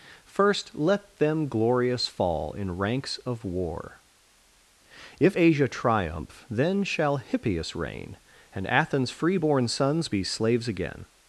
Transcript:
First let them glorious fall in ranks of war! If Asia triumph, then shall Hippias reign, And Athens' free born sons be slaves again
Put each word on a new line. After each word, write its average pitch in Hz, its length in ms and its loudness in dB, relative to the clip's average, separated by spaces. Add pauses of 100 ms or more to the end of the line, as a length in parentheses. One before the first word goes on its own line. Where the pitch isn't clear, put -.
(240)
First - 500 0
let 180 420 0
them 156 300 2
glorious 123 600 2
fall 80 460 -2
in 92 240 -6
ranks 107 420 -2
of 120 260 -8
war! 87 560 -6 (1200)
If 175 180 4
Asia 156 320 6
triumph, 90 840 -2
then 170 340 0
shall 147 340 0
Hippias 101 580 -4
reign, 71 420 -8 (360)
And 95 140 -6
Athens' 135 440 2
free 180 260 0
born 151 320 2
sons 143 420 0
be 98 160 0
slaves 117 440 0
again 90 380 -6 (240)